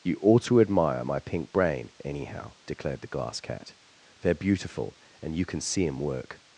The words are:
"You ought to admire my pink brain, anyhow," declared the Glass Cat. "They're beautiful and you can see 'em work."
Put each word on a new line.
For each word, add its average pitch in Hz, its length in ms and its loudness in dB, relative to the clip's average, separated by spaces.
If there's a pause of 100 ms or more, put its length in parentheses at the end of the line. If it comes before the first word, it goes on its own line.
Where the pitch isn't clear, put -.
"You 90 180 0
ought 110 220 8
to 120 160 6
admire 82 460 4
my 69 140 -2
pink 82 320 -6
brain, 76 400 0 (120)
anyhow," - 500 -10 (120)
declared 73 360 -6
the - 60 -16
Glass 60 320 -6
Cat. - 360 -12 (460)
"They're 87 120 2
beautiful 92 640 -2 (240)
and 78 140 -6
you 87 100 0
can 76 160 -6
see - 240 0
'em 69 160 -4
work." 69 420 -6 (160)